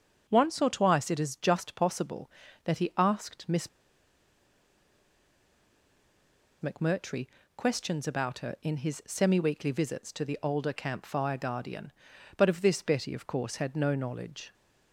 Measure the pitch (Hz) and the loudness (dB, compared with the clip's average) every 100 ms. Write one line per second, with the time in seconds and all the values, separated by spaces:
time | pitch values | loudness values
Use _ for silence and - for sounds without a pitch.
0 | _ _ _ 220 311 - 269 - 196 160 | _ _ _ 6 6 2 0 4 4 4
1 | - 156 151 - - 175 - - 180 - | 2 -2 -2 0 2 2 0 0 0 0
2 | 147 - - - - - - 160 180 - | -6 -6 -12 -20 -20 -10 -4 -2 0 4
3 | 190 208 - - - 165 - _ _ _ | 2 2 -6 -12 -2 -2 -2 _ _ _
4 | _ _ _ _ _ _ _ _ _ _ | _ _ _ _ _ _ _ _ _ _
5 | _ _ _ _ _ _ _ _ _ _ | _ _ _ _ _ _ _ _ _ _
6 | _ _ _ _ _ _ 147 - 160 185 | _ _ _ _ _ _ -8 -2 -2 -2
7 | - 127 127 _ _ - 247 233 - 160 | -4 -8 -8 _ _ -2 -2 -2 -4 -4
8 | 143 135 131 - 120 - 160 151 151 143 | -4 -2 -4 -4 -10 -6 -4 -2 -4 -6
9 | - - 190 185 160 147 147 135 151 131 | -10 0 4 4 2 0 -2 0 -2 -4
10 | - - 143 143 147 147 147 135 139 127 | -10 -6 -6 -2 -2 -2 -2 -4 -6 -6
11 | - 143 139 135 131 120 123 120 147 _ | -4 -2 -2 -2 -4 -6 -8 -10 -12 _
12 | - - - - 190 170 196 170 - 139 | -20 -20 -20 4 4 6 2 2 0 0
13 | - 131 - 135 123 - 143 147 143 139 | 0 -10 -4 -4 -4 -6 -4 0 0 0
14 | 127 120 117 - - _ _ _ _ | -2 -6 -10 -12 -18 _ _ _ _